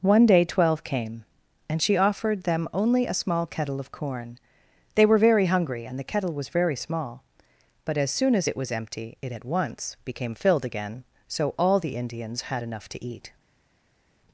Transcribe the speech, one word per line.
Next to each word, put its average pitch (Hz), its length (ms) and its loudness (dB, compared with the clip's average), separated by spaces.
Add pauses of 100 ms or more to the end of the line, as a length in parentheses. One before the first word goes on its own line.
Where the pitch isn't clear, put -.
One 208 240 6
day 180 200 6
twelve 165 380 2
came, 113 420 -6 (440)
and 160 100 -2
she 202 160 2
offered 202 480 0
them 165 300 0
only 240 320 2
a - 80 -4
small 170 320 -2
kettle 139 340 -4
of 139 120 -10
corn. 123 480 -8 (560)
They 214 100 8
were 214 140 6
very 220 260 6
hungry 156 400 0
and 127 140 -8
the 135 120 -8
kettle 190 220 -2
was 143 160 -6
very 170 260 0
small. 131 480 -6 (600)
But 147 140 -2
as 139 100 0
soon 262 240 2
as 190 160 2
it - 80 -2
was 127 160 -4
empty, 113 500 -8
it 123 120 -8
at 117 120 -10
once 147 640 -4
became 117 300 -6
filled 170 300 2
again, 110 380 -8 (240)
so - 300 -4
all 185 220 2
the 160 160 -4
Indians 117 580 -8
had 123 100 -4
enough 117 280 -8
to - 160 -12
eat. - 300 -12 (1000)